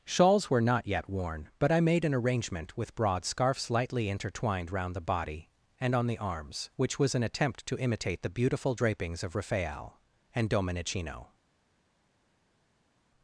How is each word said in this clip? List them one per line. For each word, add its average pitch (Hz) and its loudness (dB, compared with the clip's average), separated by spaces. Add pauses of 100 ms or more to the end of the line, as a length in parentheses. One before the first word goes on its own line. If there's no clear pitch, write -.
Shawls 190 6
were 123 6
not 117 2
yet 92 -2
worn, 85 -4 (100)
but 143 4
I 165 4
made 170 4
an 147 2
arrangement 117 -2
with - -6
broad 95 0
scarfs - 0
lightly 120 0
intertwined 98 -2
round 90 -2
the 92 -4
body 80 -4 (300)
and 127 0
on 120 2
the 117 -2
arms, 82 -6
which - 0
was 139 4
an 123 2
attempt - -2
to - -4
imitate 110 -2
the 113 -4
beautiful 127 0
drapings 101 -2
of 90 -8
Raphael 92 -4 (340)
and 113 0
Domenichino. 87 -2 (2000)